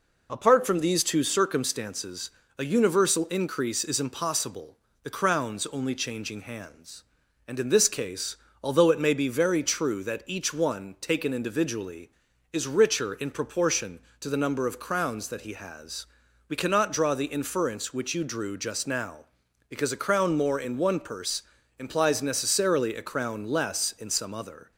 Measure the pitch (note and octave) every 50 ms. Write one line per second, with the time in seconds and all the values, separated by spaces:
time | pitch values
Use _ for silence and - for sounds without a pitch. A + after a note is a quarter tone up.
0 | _ _ _ _ _ - - - - A3 B3+ B3+ B3 - F#3 E3+ D#3 E3+ F#3 E3
1 | - - - D#3 C3+ - - G3 F#3+ - - C#3 B2+ - - - A2 G#2 G2 -
2 | - F#2+ F2+ F2+ - - _ _ _ _ _ - C#3 C#3+ F#3 A#3+ A3+ F#3+ D#3 G3
3 | G3 E3+ - E3 D#3+ - F3 F#3+ F#3+ - - - B2+ A#2 A2 - - D#3+ B2 -
4 | C#3+ B2+ - - E3+ E3 D#3 - - B2 G2 F#2+ D#2 D2+ - _ _ _ _ _
5 | _ - - - F#3+ F#3+ F3 D#3 B2+ A2+ G#2+ G2+ - - - C#3 C3 C3 B2+ -
6 | - B2+ A2+ A2 G#2+ - G#2+ G#2 - B2 A#2+ A2 F#2+ D#2+ C#2+ D#2 E2 - - -
7 | _ _ _ _ _ _ _ _ _ - B2 B2+ B2 B2 E3+ G#3+ G#3 - - -
8 | A2+ F#2+ F2+ - - - - _ _ _ _ _ - C3+ C3+ D#3 F3 E3 D#3 -
9 | D3+ D3+ D3 C3+ C#3 C3 A#2 C3+ E3+ F#3 F3+ D#3+ C#3+ - - - E3 C3+ A2 G2
10 | F#2+ A2 A2+ A2+ - - F3+ F#3+ - - - D3 E3 C#3+ A2+ G2 G2 F#2+ F#2+ _
11 | - - E3 D#3 - C#3+ C3 B2 A#2 A#2 G#2 D3 E3 C#3+ A#2 A2 G2 F#2 F2 E2+
12 | F2 _ _ _ _ _ _ _ _ _ - D#3+ C3 C3+ C3 F#3+ A3 - - -
13 | B2 G2+ F#2+ - C#3+ C#3+ - - C3+ - - F3 F3 E3 - - A#2 G2 E2+ E2+
14 | - _ _ _ - C#3 C#3+ C#3+ C#3+ C#3+ C#3 C3 B2+ B2 A2 - - - F3+ F3+
15 | F3 C#3 A2+ G#2+ G2+ - A#2+ G#2+ - G#2+ G2 - G2+ F2+ E2 D#2 D#2 E2 - -
16 | - _ _ _ _ _ _ _ _ _ D3+ - F3+ F3 G3 G#3 G#3+ - C#3+ D3
17 | D#3+ D3 C#3+ C3 C#3 D3 C#3+ C#3+ C3+ - - F#3+ E3+ C3 G#2+ G#2+ - - - B2+
18 | B2 - - E3+ D#3+ C3+ A#2+ A2+ G#2+ G2+ G2+ F#2+ G2+ A2+ G2+ - - C#3+ C3 B2
19 | A2+ G2 D#2+ D#2 - _ _ _ _ _ _ _ _ _ - - D3 B2+ C3 -
20 | - - G3+ G3 F#3+ F3+ D#3+ D3 C#3+ C#3+ C#3 C#3 C3 B2 B2 B2+ E3 F#3+ F#3+ D#3
21 | - - A2+ F#2 F2+ - - - _ _ _ _ _ _ _ - C3 C3 - D#3
22 | D#3+ D#3 D3 A#2 C#3 C#3+ B2+ - - - - - F#3+ F#3+ F3 C#3+ B2 A2+ A2 A#2
23 | G#2+ - - C#3 B2 A#2 A2 G#2+ G#2 A2 C#3+ D#3+ C#3 G#2 - - - - - -
24 | A2+ G#2 - - G#2+ F#2+ G2+ A2 G#2+ F#2+ D2+ D#2 - _ _